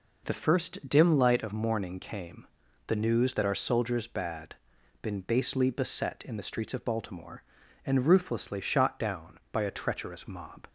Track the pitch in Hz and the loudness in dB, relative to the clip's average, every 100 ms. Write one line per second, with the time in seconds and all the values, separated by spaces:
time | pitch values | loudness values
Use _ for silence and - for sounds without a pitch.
0 | _ _ - - - 175 - - 127 143 | _ _ -6 -2 2 2 0 -6 2 6
1 | 175 151 123 123 107 107 113 110 90 92 | 6 6 6 4 0 -2 0 0 -2 -6
2 | - 104 87 101 - _ _ _ - 107 | -8 -8 -8 -14 -20 _ _ _ -4 0
3 | 113 117 127 - 101 98 - 120 117 120 | 2 2 2 2 0 0 0 0 2 -2
4 | - - 87 80 78 - _ _ _ _ | -4 -6 -6 -8 -12 -20 _ _ _ _
5 | 110 101 - 117 - 131 131 127 123 - | -4 -4 0 2 2 2 0 0 -2 0
6 | 104 - - 107 - - 107 123 - 113 | -2 -6 -8 -6 -4 -4 -4 -4 -2 -4
7 | - 85 85 - _ _ - _ - 135 | -4 -12 -12 -16 _ _ -20 _ 0 2
8 | 131 185 - 113 - 101 - 139 131 - | 6 4 4 -2 -2 -4 0 2 2 2
9 | 110 87 80 - _ 113 101 - - - | -4 -4 -10 -20 _ -2 -2 -2 -2 -2
10 | 95 87 - 90 80 - - | -6 -8 -8 -10 -10 -16 -18